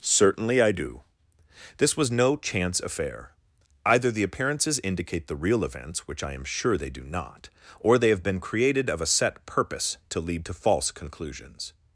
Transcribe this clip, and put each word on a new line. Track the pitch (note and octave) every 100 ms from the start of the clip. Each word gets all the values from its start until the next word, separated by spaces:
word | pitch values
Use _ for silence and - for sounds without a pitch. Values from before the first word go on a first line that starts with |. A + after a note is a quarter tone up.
"Certainly | - - G2 F#2+ A2 B2+
I | A2
do! | F2+ C2 A#1 _ _ _ _ _ - - -
This | D3
was | - C3+
no | A#2+ B2+
chance | D3 - G2 F2+ F2+
affair. | - - D2 A1+ - _ _ _ _ _
Either | G#2 A#2+ B2
the | G#2+
appearances | F#2+ - C3+ D3 D#3 D3
indicate | G2 F2+ F2+ E2+ -
the |
real | D2 E2+ A#2
events | C#2+ B1+ C2 - -
which | C#2+
I | D2
am | C2+
sure | C2 - B2+ F#2
they | C#2
do | B1+
not | C2 E2+ B1+ - - _ - -
or | - B2
they | A#2
have | G2+
been | F#2+ F#2+
created | - A2 B2+ C3+ C3
of | D#2+
a |
set | D#2+ - B2+ -
purpose | - - - - - - _
to | F#2
lead | E2 E2+
to | D#2+
false | F2+ A2 D#2+ -
conclusions. | - D#2 - D2+ C2+ - - - _ _